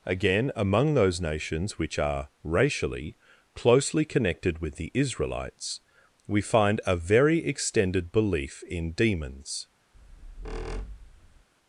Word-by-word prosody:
Again, 95 +7 +1
among 115 +9 +2
those 90 -6 +3
nations 80 +4 -4
which 80 - -4
are, 75 0 -2
racially, - - 0 0.4
closely 135 +5 +4
connected 90 - -1
with 80 -4 -8
the - - -8
Israelites 110 - -3 0.5
we 105 0 +1
find 105 +2 +3
a 95 - +2
very 110 - +5
extended 95 -9 0
belief 100 -11 -1
in 80 -2 -6
demons. 80 - -2
95 Hz, 105 wpm, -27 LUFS, 80-110 Hz, 0.5 s, very